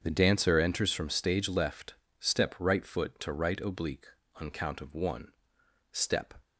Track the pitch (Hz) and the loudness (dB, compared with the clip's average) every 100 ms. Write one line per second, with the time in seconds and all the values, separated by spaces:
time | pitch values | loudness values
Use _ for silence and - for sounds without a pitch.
0 | 82 78 92 104 - 80 85 87 104 - | -2 4 6 6 4 4 4 2 -2 -2
1 | 78 - 92 95 98 92 76 - - - | -4 -2 0 0 0 0 0 -4 -18 -20
2 | _ _ - - 98 - 90 95 - 90 | _ _ -2 0 0 0 2 2 0 -4
3 | 71 - - 73 82 92 98 92 82 67 | -4 -6 -8 -2 -2 0 -4 -4 -4 -6
4 | - - _ - 78 - 78 71 73 80 | -14 -20 _ -10 -10 -4 -6 -6 -10 -4
5 | 87 57 - _ _ _ _ _ _ - | -4 -4 -12 _ _ _ _ _ _ -6
6 | - - - - _ | -2 -2 -4 -20 _